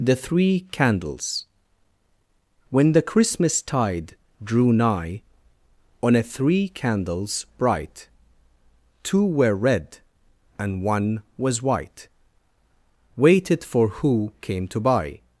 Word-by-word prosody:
THE 130 Hz, +1 st, +4 dB
THREE 180 Hz, +7 st, +1 dB
CANDLES 100 Hz, -, -1 dB, 1.3 s
When 145 Hz, +4 st, +5 dB
the 165 Hz, -1 st, +5 dB
Christmas 185 Hz, -8 st, +2 dB
tide 95 Hz, -, -3 dB, 0.3 s
drew 120 Hz, +3 st, +3 dB
nigh, 105 Hz, -5 st, 0 dB, 0.8 s
On 120 Hz, 0 st, +4 dB
a 115 Hz, -, +3 dB
three 150 Hz, +12 st, 0 dB
candles 100 Hz, -, -4 dB
bright, 110 Hz, -11 st, -2 dB, 1.0 s
Two 200 Hz, +1 st, +2 dB
were 140 Hz, -, +2 dB
red 105 Hz, -, -1 dB, 0.6 s
and 100 Hz, -2 st, -5 dB
one 105 Hz, +2 st, -1 dB, 0.2 s
was 125 Hz, -2 st, -1 dB
white, 130 Hz, -3 st, -4 dB, 1.1 s
Waited 170 Hz, +4 st, +4 dB
for 115 Hz, -7 st, +1 dB
who 110 Hz, -5 st, -1 dB
came 95 Hz, -3 st, -5 dB
to 105 Hz, -, -5 dB
buy. 110 Hz, -, 0 dB
120 Hz, 105 wpm, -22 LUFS, 105-150 Hz, 1.3 s, When